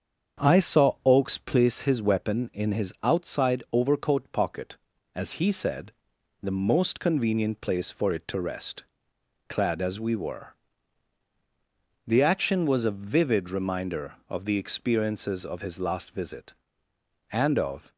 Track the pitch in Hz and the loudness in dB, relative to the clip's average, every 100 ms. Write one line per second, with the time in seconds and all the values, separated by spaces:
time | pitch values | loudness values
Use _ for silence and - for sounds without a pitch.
0 | _ _ _ - 143 180 - 151 139 - | _ _ _ 0 4 6 6 4 4 4
1 | 135 131 135 - - 123 120 - - 123 | 6 6 4 -8 0 4 4 2 0 2
2 | 104 95 - 107 123 98 107 104 95 - | 2 2 0 -2 -4 -4 -2 0 -4 -2
3 | 117 170 - - 127 127 - 120 123 143 | 0 2 0 0 0 0 0 0 2 0
4 | - 139 - - 92 - - - _ _ | 2 0 0 0 0 -2 -12 -16 _ _
5 | _ 87 92 - 196 190 87 67 90 _ | _ -6 -6 -2 0 0 -2 -4 -12 _
6 | _ _ _ _ 98 95 98 151 185 - | _ _ _ _ -4 -2 2 2 0 -2
7 | 175 156 113 110 110 110 - 90 90 - | -2 0 0 0 -2 -4 -2 -2 -4 -2
8 | 101 82 - 98 87 60 - - _ _ | -2 -2 -4 -6 -6 -6 -10 -10 _ _
9 | _ _ _ _ _ - 95 82 92 101 | _ _ _ _ _ -2 -2 0 -4 -2
10 | 113 113 78 60 - _ _ _ _ _ | -4 -2 -4 -8 -14 _ _ _ _ _
11 | _ _ _ _ _ _ _ _ _ _ | _ _ _ _ _ _ _ _ _ _
12 | - 117 147 190 - 190 156 131 113 101 | 2 4 4 2 0 0 2 2 0 -4
13 | 101 143 151 107 90 95 95 92 92 80 | -2 0 2 0 0 -4 -2 -2 -4 -6
14 | 71 - _ 90 98 104 - - 123 113 | -8 -14 _ -6 -2 -2 -2 -6 0 0
15 | 107 107 - 92 87 87 98 87 90 92 | 0 -4 -4 -6 -6 -8 -8 -4 -4 -4
16 | - - 87 - - _ _ _ _ _ | -6 -6 -8 -10 -16 _ _ _ _ _
17 | _ _ _ 110 143 127 73 69 - | _ _ _ -2 0 0 -2 -6 -14